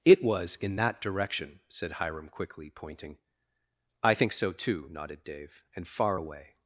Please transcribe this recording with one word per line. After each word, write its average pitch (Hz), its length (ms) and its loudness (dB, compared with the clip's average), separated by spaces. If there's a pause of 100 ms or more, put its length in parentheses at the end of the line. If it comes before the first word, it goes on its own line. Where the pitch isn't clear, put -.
"It 185 200 10
was 92 340 0
in 98 200 -4
that 113 240 0
direction," 95 680 -4
said 82 240 -4
Hiram 80 380 -6
quickly, 78 400 -10
pointing. 76 480 -14 (840)
"I 113 120 6
think 110 200 4
so, 95 200 -2
too," 82 360 -4
nodded 76 360 -10
Dave, 73 380 -14 (120)
"and 90 120 -8
far 101 300 0
away." 76 400 -10 (100)